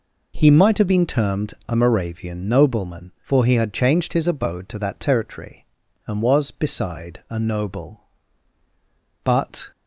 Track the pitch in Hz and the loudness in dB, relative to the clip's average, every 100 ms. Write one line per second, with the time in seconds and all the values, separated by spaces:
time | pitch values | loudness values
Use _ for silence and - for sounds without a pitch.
0 | _ _ _ - 151 147 208 214 185 185 | _ _ _ 4 6 8 6 4 2 2
1 | 175 - 101 98 104 - - 117 123 110 | 2 0 0 -2 -4 -8 -4 0 2 2
2 | 87 82 90 87 98 123 143 117 90 87 | -2 -8 -10 -8 0 2 2 2 -6 -10
3 | 90 _ - 135 120 123 110 - 127 165 | -16 _ -2 2 4 2 0 0 0 2
4 | - 170 160 147 90 90 92 104 101 - | 0 -2 -2 -4 -6 -6 -10 -6 -6 -4
5 | - 123 - - 90 - _ _ _ _ | -2 -2 -2 -12 -16 -18 _ _ _ _
6 | - 107 113 143 143 - 151 - 98 82 | -6 -2 2 2 0 -4 -4 -2 -4 -6
7 | 85 82 _ 113 113 107 104 95 80 107 | -12 -16 _ -4 -2 -2 -4 -6 -12 -16
8 | _ _ _ _ _ _ _ _ _ _ | _ _ _ _ _ _ _ _ _ _
9 | _ _ 127 123 - - - _ | _ _ 0 0 0 -12 -14 _